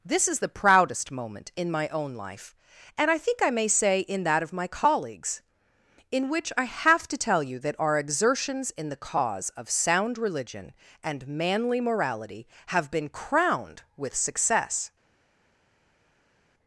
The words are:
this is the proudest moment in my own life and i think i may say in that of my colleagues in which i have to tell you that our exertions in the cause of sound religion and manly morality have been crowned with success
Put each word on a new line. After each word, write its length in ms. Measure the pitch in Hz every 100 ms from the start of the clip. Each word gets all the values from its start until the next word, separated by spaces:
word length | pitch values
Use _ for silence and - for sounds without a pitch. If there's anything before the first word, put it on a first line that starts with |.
this 240 | 175 349 370
is 120 | 311
the 100 | 185
proudest 640 | - 202 190 175 120 -
moment 400 | 131 117 101 - -
in 140 | 175
my 180 | 160 156
own 260 | 156 143
life 400 | 120 98 98 - _ _ - - -
and 140 | 302
i 80 | 320
think 240 | 480 480
i 80 | 349
may 180 | 233 220
say 320 | - 208 190
in 240 | - 196
that 180 | 170 156
of 100 | 160
my 140 | 180 180
colleagues 760 | - 294 294 127 98 - - _ _ _ _ _ _ _
in 200 | 262 262
which 220 | 320 339 -
i 80 |
have 420 | 254 - 320 330 -
to 100 | 285
tell 260 | - 180
you 160 | 139 127
that 160 | 147 -
our 200 | 156 151
exertions 720 | 147 147 220 262 - 269 262
in 160 | - 151
the 80 | 139
cause 540 | - 156 123 98 -
of 180 | - 117
sound 500 | - - 175 220 226
religion 540 | 226 156 120 104 92 - - -
and 240 | 165 143 131
manly 540 | 147 175 202 240 247
morality 680 | 240 220 139 113 110 98 - - -
have 220 | 180 143
been 200 | 165 151
crowned 720 | - - 294 349 165 98 - _ -
with 180 | 131 -
success 760 | - - - 220 - - - _ _ _ _ _ _ _ _ _ _ _ _ _ _ _ _ _